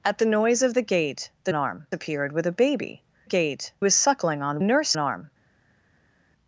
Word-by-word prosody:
At 205 0 0
the 225 - +2
noise 225 +3 +3
of 255 -2 +3
the 250 - +2
gate 175 - -2
the 185 - -1
arm 145 +1 -4
appeared 150 -4 -5
with 165 +1 -2
a 175 - 0
baby 255 +8 -1 0.2
gate 160 -8 -2
was 200 -1 +5
suckling 170 - +2
on 145 +3 -3
nurse 245 - +3
arm. 145 +1 -4
180 Hz, 165 wpm, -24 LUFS, 150-230 Hz, 0.2 s, was